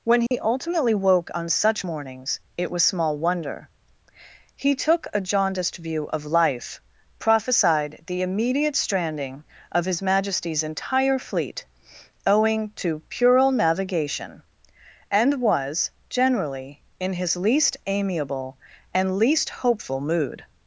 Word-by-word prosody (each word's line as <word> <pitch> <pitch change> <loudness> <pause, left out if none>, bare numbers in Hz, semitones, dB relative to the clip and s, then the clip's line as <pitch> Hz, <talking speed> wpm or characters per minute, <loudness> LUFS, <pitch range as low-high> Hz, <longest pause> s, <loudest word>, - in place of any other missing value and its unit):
When 235 +1 +4
he 240 +1 0
ultimately 260 +1 +1
woke 190 -3 +3
on 170 -1 -3
such 215 +5 +2
mornings 145 -6 -5 0.2
it 175 0 -2
was 175 -1 +2
small 160 -5 +2
wonder 170 -2 -3 0.9
he 280 0 +1
took 325 +4 +1
a 210 - 0
jaundiced 190 -2 -1
view 160 -2 -4
of 155 -1 -3
life, 155 -5 0 0.4
prophesied 190 - +2
the 180 0 -3
immediate 250 +10 0
stranding 155 - -2 0.3
of 175 0 +1
His 185 -2 -1
Majesty's 190 -5 0
entire 265 +12 0
Fleet - - -5 0.6
owing 215 +1 +3
to 160 -3 -3
puerile 255 +2 +5
navigation, 175 - -1 0.7
and 250 +6 +3
was, 150 - +1 0.2
generally, 150 - -1 0.2
in 185 +1 -2
his 180 -1 0
least 225 +12 +3
amiable 150 -10 -2 0.4
and 190 +1 +1
least 280 +9 +3
hopeful 215 - -1
mood. 155 0 -2
185 Hz, 120 wpm, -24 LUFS, 160-225 Hz, 0.9 s, puerile